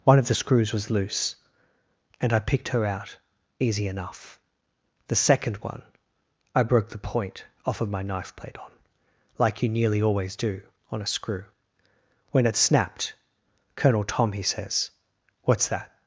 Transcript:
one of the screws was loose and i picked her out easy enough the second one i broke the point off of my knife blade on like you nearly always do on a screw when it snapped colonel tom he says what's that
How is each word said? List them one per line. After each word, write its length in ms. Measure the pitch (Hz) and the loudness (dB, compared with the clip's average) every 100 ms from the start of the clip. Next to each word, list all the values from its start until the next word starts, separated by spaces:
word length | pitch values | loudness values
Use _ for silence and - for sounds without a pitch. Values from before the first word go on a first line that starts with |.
one 140 | - 139 | 8 6
of 100 | 120 | 6
the 60 | |
screws 400 | 113 - 123 107 | -2 2 2 4
was 180 | 110 - | -2 -2
loose 460 | 110 98 - - - _ _ _ _ _ _ _ _ | -2 -2 -4 -6 -8 _ _ _ _ _ _ _ _
and 100 | 123 | 2
i 80 | 113 | 2
picked 300 | - 135 - | 2 -2 0
her 160 | 123 | -2
out 320 | 104 98 - - _ _ _ _ | 0 -4 -10 -20 _ _ _ _
easy 280 | 123 104 101 | 0 0 -4
enough 520 | 95 90 - - - _ _ _ _ _ _ - | -4 -8 -12 -20 -20 _ _ _ _ _ _ -4
the 60 | |
second 420 | 117 - 135 - 101 | 0 4 2 2 -6
one 240 | - - - _ _ _ _ _ _ | -10 -12 -18 _ _ _ _ _ _
i 80 | 135 | 0
broke 260 | 117 120 104 | 4 2 2
the 80 | 104 | -10
point 480 | - 120 98 - - _ | -4 -4 -4 -10 -20 _
off 160 | - 110 | -6 -4
of 80 | 104 | -4
my 120 | 98 | -4
knife 320 | 98 95 - | -4 -6 -8
blade 220 | - - - | -14 -16 -14
on 140 | - _ _ _ _ _ _ - | -20 _ _ _ _ _ _ 0
like 240 | 117 - | 0 0
you 80 | 120 | -2
nearly 320 | 113 113 104 | 2 2 2
always 340 | 107 101 92 | 2 0 -2
do 260 | - 110 98 - _ _ | -4 -4 -4 -12 _ _
on 120 | 113 | -8
a 60 | 101 | -6
screw 400 | - - 95 101 _ _ _ _ _ _ _ _ | -6 -6 -8 -8 _ _ _ _ _ _ _ _
when 140 | 135 120 | 2 2
it 100 | 104 | 2
snapped 600 | - 143 98 - - - _ _ _ _ _ - | 2 2 2 -6 -10 -10 _ _ _ _ _ 0
colonel 280 | 139 110 | 2 2
tom 300 | 104 - 113 | 0 0 0
he 100 | 101 | 0
says 480 | 95 - 98 - - _ _ _ _ _ | -4 -6 -6 -6 -6 _ _ _ _ _
what's 240 | - 110 - | 0 0 0
that 240 | 92 - _ | -4 -6 _